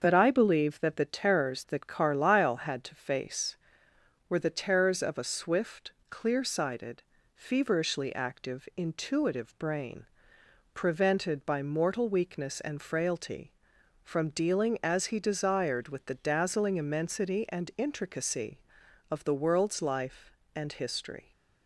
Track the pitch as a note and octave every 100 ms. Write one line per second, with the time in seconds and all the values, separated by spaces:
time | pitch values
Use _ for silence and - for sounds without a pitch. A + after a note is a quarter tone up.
0 | F3 F3 A#3 C4+ G#3+ D#3+ D3+ - D#3+ -
1 | D3 - G3+ F#3 C3+ C3 - C#3+ - -
2 | D#3 C#3+ D#3+ G#3 D3+ A#2 D3+ B2+ - -
3 | - C3+ - - - - _ _ _ _
4 | _ _ _ F3 E3 - - F#3 F#3 F#3
5 | - D3 A#2+ - - F3 A3+ - - _
6 | _ - A3 B3 B3+ - C#3+ A#2+ A#2 -
7 | _ _ _ _ - B3+ C4+ F3 D#3+ -
8 | C3+ - B2+ - C3 B2+ - - E3+ -
9 | - C#4+ C4+ C3 A2+ _ D#3 D3+ B2+ -
10 | - _ _ - - _ _ - F3+ D#3+
11 | F#3+ F#3+ F#3 C#3+ - C#3+ C#3+ D3+ E3+ G#3
12 | A#3 F#3+ F3+ - C#3 - - D3 - D#3+
13 | F3 E3+ - - - _ _ _ _ _
14 | - E3+ D#3+ D#3 E3 F#3+ A3+ A#3 D#3+ F3+
15 | - A3 G#3+ G3 G3 F#3+ E3+ B2 A#2+ C#3
16 | - C3 D3+ D3+ F3+ A3 G#3 F#3 D3 D3+
17 | E3 - F#3+ F#3+ - F3 F3 - C#4+ -
18 | F#3+ - - C3+ G#2+ - _ - - -
19 | _ D3+ - C#3 D#3+ F3 G#3 - D#3 C3
20 | C3 - - _ _ D#3 D3 - B2 -
21 | - - - _ _ _